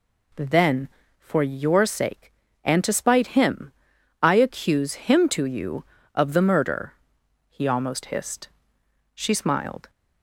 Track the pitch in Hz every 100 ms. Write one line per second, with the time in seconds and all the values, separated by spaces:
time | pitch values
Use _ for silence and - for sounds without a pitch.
0 | _ _ _ - 143 160 175 131 139 _
1 | _ _ _ 160 139 135 147 180 214 -
2 | 113 - _ _ _ _ - 165 202 208
3 | - 254 233 269 196 - - _ _ _
4 | _ _ 160 202 254 - - 143 143 -
5 | - 302 349 - 135 123 80 76 - _
6 | _ - 143 156 190 180 127 - - _
7 | _ _ _ _ _ - 139 127 131 131
8 | - - - - - _ _ _ _ _
9 | _ - - 214 160 139 - - - _
10 | _ _